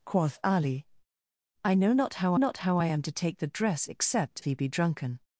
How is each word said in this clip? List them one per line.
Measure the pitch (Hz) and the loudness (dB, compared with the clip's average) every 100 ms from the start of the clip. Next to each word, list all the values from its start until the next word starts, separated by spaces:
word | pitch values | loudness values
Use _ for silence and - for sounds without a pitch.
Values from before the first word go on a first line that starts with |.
Quoth | - 190 156 - | 0 0 0 0
Ali, | 196 190 143 131 - - _ _ _ _ _ _ | 0 2 0 -4 -10 -20 _ _ _ _ _ _
"I | 180 | 0
know | 190 196 | 4 4
not | 254 269 | 4 0
how | - 185 180 | 0 2 2
not | 269 - | 2 0
how | 180 180 | 0 2
I | 165 | 2
am | 151 | 0
to | 147 | -4
take | - 170 - | -4 -4 -4
the | 147 | -6
dress | - 220 156 - | -2 -2 -2 -6
except | - - 240 151 - | -4 -2 0 -2 -4
he | 143 | -4
be | 131 135 | -2 -2
drunken." | 156 170 151 127 123 _ | 0 0 0 -6 -8 _